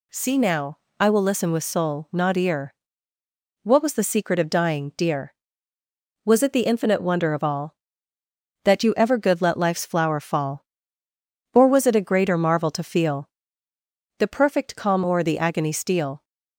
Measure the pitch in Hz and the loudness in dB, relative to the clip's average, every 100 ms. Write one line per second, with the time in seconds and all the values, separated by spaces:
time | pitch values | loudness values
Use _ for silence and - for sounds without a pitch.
0 | _ - - 269 214 160 143 160 _ _ | _ -8 -2 0 0 0 -4 -12 _ _
1 | 208 208 190 202 175 165 - 175 160 147 | 2 2 0 0 -2 -2 -2 -2 -2 -4
2 | 160 175 180 180 185 151 139 _ _ _ | -6 -2 0 0 -2 -2 -6 _ _ _
3 | _ _ _ _ _ _ 208 277 302 - | _ _ _ _ _ _ 0 2 2 -2
4 | 196 214 - 175 160 175 170 147 143 - | -2 -2 0 -2 0 0 0 -2 -6 -4
5 | 170 143 139 _ _ _ _ _ _ _ | -2 -2 -6 _ _ _ _ _ _ _
6 | _ _ - 226 269 262 220 233 214 196 | _ _ 0 2 2 0 0 0 0 0
7 | 175 175 165 151 151 143 151 _ _ _ | 0 0 0 0 -2 -4 -8 _ _ _
8 | _ _ _ _ _ _ - 196 226 - | _ _ _ _ _ _ 0 2 2 0
9 | 226 247 190 175 180 165 170 170 - 170 | 0 2 0 2 0 0 -2 -4 -4 -2
10 | 160 151 - 151 139 143 _ _ _ _ | -2 -2 -4 -4 -4 -8 _ _ _ _
11 | _ _ _ _ _ 247 262 269 254 220 | _ _ _ _ _ 4 6 6 4 0
12 | 185 190 196 170 165 165 160 - 165 180 | 2 0 2 2 2 2 0 -6 -2 0
13 | 160 143 147 _ _ _ _ _ _ _ | 0 -2 -10 _ _ _ _ _ _ _
14 | _ _ 208 - 285 285 - - 208 190 | _ _ -6 0 0 0 -6 -6 -2 0
15 | 180 175 165 - 165 170 156 156 - 180 | 0 0 0 0 -2 -2 -4 -4 -2 -2
16 | 139 147 _ _ _ | -2 -8 _ _ _